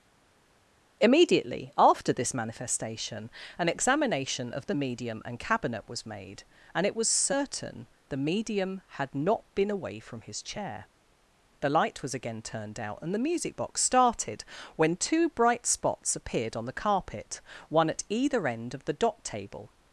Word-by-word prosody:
Immediately 300 +9 +5
after 170 - +7
this 125 -4 -1
manifestation 115 -1 -4 0.3
an 175 -1 +1
examination 170 - +1
of 140 - -8
the - - -1
medium 120 -5 -4
and 120 - -10
cabinet 225 - -1
was 120 -1 -8
made, 100 -2 -13 0.3
and - - +2
it - - +1
was 225 -1 +1
certain 255 - +1 0.2
the 145 - -5
medium 190 - -2
had 140 0 -6
not 195 +12 +1
been 200 +1 +1
away 110 - -6
from 120 0 -14
his 105 +1 -9
chair. - - -9 0.7
The - - +1
light - - +2
was - - -5
again 115 -2 -7
turned 105 -1 -9
out 105 0 -7
and 165 +5 -5
the - - -1
music 315 +5 -1
box - - -3
started, 250 -3 +4 0.3
when 160 +2 +3
two 325 - +3
bright 235 -3 +3
spots - - +2
appeared 110 +1 -4
on 115 - -6
the 130 - -7
carpet, 200 -4 -2 0.3
one 160 +1 +4
at - - -3
either 245 +2 +1
end 120 +2 -5
of 140 - -13
the 160 - -2
'dot 220 +9 -1
table. 100 -3 -10
145 Hz, 160 wpm, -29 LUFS, -, 0.7 s, after